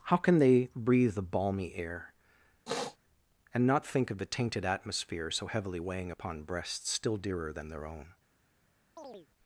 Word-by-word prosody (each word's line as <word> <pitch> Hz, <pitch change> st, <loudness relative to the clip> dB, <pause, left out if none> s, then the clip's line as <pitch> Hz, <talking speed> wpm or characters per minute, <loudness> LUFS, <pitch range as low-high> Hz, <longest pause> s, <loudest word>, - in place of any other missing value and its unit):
How 175 Hz, -, +4 dB
can 175 Hz, -1 st, +6 dB
they 125 Hz, -2 st, +7 dB
breathe 125 Hz, -1 st, +4 dB
the 100 Hz, -, -2 dB
balmy 95 Hz, 0 st, -2 dB
air, 85 Hz, 0 st, -8 dB, 1.4 s
and 125 Hz, +1 st, +4 dB
not 140 Hz, +3 st, +4 dB
think 130 Hz, -4 st, 0 dB
of 105 Hz, -, -5 dB
the 100 Hz, -, -4 dB
tainted 120 Hz, -1 st, -2 dB
atmosphere 80 Hz, -1 st, -3 dB
so -, -, -1 dB
heavily 95 Hz, -6 st, -4 dB
weighing 90 Hz, 0 st, -6 dB
upon 80 Hz, -2 st, -9 dB
breasts 85 Hz, +1 st, -4 dB
still 110 Hz, -3 st, 0 dB
dearer 90 Hz, -6 st, -5 dB
than 75 Hz, 0 st, -10 dB
their 75 Hz, -1 st, -10 dB
own? 80 Hz, +2 st, -14 dB
95 Hz, 150 wpm, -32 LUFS, 85-125 Hz, 1.4 s, they